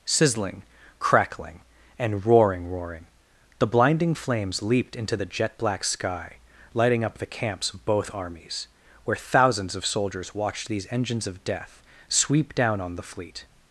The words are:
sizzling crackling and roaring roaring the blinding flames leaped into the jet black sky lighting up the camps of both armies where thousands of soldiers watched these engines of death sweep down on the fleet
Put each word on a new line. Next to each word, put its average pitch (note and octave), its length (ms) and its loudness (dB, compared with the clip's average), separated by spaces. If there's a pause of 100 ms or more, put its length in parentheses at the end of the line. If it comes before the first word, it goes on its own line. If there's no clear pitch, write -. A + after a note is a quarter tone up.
sizzling G#2 580 0 (340)
crackling E2+ 640 0 (380)
and G#2 260 -4
roaring G#2 420 6
roaring F2 380 -8 (540)
the B2 80 2
blinding D3+ 480 4
flames G#2+ 500 -4
leaped A2+ 320 0
into A2+ 220 -4
the G2 100 -4
jet - 320 -4
black G#2 260 -2
sky - 540 -6 (380)
lighting A#2 280 4
up G#2+ 140 -4
the - 100 -6
camps - 440 -6
of - 160 -18
both G#2 280 0
armies F2 540 -10 (360)
where A2 120 0
thousands A2 580 2
of F#2 120 -6
soldiers F#2+ 480 -4
watched G#2 340 -4
these G2+ 220 -6
engines A#2+ 360 -2
of F2+ 180 -8
death - 380 -6 (260)
sweep - 460 2
down A2 240 2
on F2 180 -6
the G2+ 60 -10
fleet - 440 -14 (240)